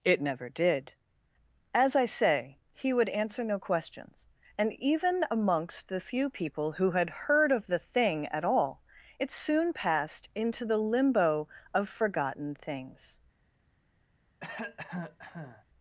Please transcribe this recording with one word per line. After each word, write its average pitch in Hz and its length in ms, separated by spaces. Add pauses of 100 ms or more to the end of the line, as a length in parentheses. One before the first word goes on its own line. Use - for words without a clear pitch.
It 180 160
never 131 300
did. 151 460 (800)
As 262 200
I 262 100
say, 143 520 (160)
he - 180
would 240 180
answer 214 340
no 208 160
questions, - 720 (260)
and 214 160
even 349 560
amongst 185 600
the 185 100
few 262 320
people 156 400
who 180 220
had 175 180
heard 294 400
of 233 160
the 175 140
thing 170 480
at 156 160
all, 170 360 (380)
it 269 120
soon 320 420
passed 156 600
into 226 320
the 220 100
limbo 214 720 (240)
of 196 160
forgotten 147 680
things. - 680 (2500)